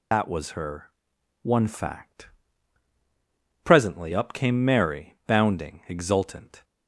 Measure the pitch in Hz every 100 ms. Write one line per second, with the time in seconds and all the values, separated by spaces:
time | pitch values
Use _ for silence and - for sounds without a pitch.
0 | _ 107 - 85 73 - 76 73 - _
1 | _ _ _ _ 117 117 107 - 76 76
2 | - - - _ _ _ _ _ _ _
3 | _ _ _ _ _ _ - 165 107 80
4 | 82 90 - - 127 123 127 127 82 71
5 | - _ - 110 107 92 78 87 - 87
6 | 87 98 92 - - - _ _